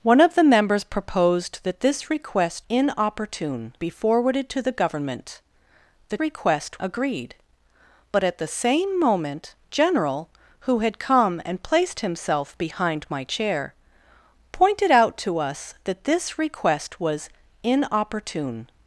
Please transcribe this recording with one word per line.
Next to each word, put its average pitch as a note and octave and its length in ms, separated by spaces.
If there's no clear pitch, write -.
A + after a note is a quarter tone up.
One A#3 160
of E4+ 140
the F4 100
members G#3 400
proposed F3 760
that F#3 200
this C#4+ 280
request G3 600
inopportune G#3+ 1080
be E3 120
forwarded A#3+ 600
to C4+ 120
the B3+ 100
Government. D3 720
The G#3 100
request G3 640
agreed; F#3+ 580
but G3+ 100
at F3+ 160
the D#3+ 120
same F4+ 500
moment E3+ 560
General, E3+ 580
who B3 200
had A3 200
come G#3+ 460
and F3+ 180
placed F4 380
himself E3+ 560
behind E3 520
my C#3 140
chair, D3+ 520
pointed G4 400
out - 280
to F3 180
us C#3+ 360
that F#3 180
this - 340
request G3+ 600
was D3+ 300
'inopportune.' G#3+ 1040